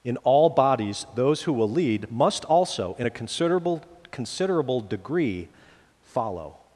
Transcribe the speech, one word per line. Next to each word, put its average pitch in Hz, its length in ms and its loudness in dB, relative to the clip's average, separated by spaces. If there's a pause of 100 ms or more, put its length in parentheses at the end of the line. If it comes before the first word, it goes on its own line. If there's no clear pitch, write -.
In 123 140 -4
all 143 320 6
bodies, 131 640 2
those 131 300 0
who 160 100 -2
will 110 160 2
lead 110 420 0
must 147 340 0
also, 156 560 0
in 120 80 -2
a 117 60 0
considerable 170 720 -2 (280)
considerable 131 720 -2
degree, 107 680 -4 (540)
follow. 92 580 -6 (160)